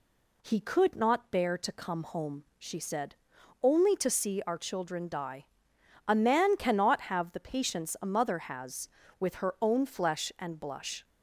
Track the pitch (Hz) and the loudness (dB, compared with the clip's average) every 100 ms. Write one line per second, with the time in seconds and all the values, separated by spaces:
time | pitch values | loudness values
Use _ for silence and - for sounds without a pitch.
0 | _ _ _ _ - 214 - - 370 - | _ _ _ _ -4 -4 0 2 2 2
1 | 220 233 _ 185 175 180 - - - 165 | 2 0 _ 0 0 -2 -6 -10 -6 -6
2 | 156 170 151 143 _ _ - 170 - 156 | -6 -6 -6 -8 _ _ -12 -10 -6 -6
3 | 143 _ _ _ - _ 254 320 403 392 | -6 _ _ _ -20 _ 4 6 4 4
4 | 247 - 208 196 - 170 - 190 175 175 | 0 0 -2 -4 -4 -6 -6 -6 -6 -6
5 | 175 160 135 135 - _ _ _ _ - | -6 -6 -6 -10 -18 _ _ _ _ -10
6 | - 214 226 294 392 403 - 208 202 180 | 2 4 6 6 4 4 2 4 4 4
7 | - 185 175 175 - 262 254 175 160 - | 0 -2 -2 -8 -6 -4 -2 -4 -6 -6
8 | 196 202 233 170 - 131 127 - - _ | -2 0 0 -2 -6 -10 -10 -12 -14 _
9 | - _ 185 - 190 - 220 247 269 - | -20 _ -4 0 -4 0 2 2 0 0
10 | 170 156 - - 170 156 147 135 - - | 0 0 -6 -8 -10 -8 -10 -10 -10 -12
11 | _ _ | _ _